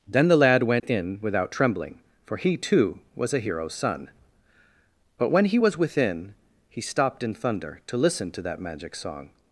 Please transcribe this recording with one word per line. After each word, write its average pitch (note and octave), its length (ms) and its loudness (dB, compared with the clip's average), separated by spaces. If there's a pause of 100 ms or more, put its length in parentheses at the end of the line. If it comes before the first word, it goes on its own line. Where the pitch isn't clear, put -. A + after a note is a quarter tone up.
Then D3 220 4
the E3+ 80 8
lad B2+ 260 6
went A#2+ 260 0
in G2 320 -2
without G2 300 -2
trembling, F#2 480 -2 (260)
for G#2+ 120 -6
he, F3 200 0
too, A2+ 420 2 (160)
was B2 200 -4
a C3+ 40 0
hero's E2 360 -6
son; - 360 -6 (1080)
but B2 120 0
when F#3 140 4
he G3+ 140 2
was A3 200 2
within, G#2 600 -2 (340)
he A#2 120 -10
stopped - 420 -2
in A2 100 -4
thunder, E2 540 -6
to B2 100 -6
listen B2+ 340 0
to F#2+ 120 -8
that F2 180 -6
magic D#2+ 320 -10
song. D2 380 -12 (200)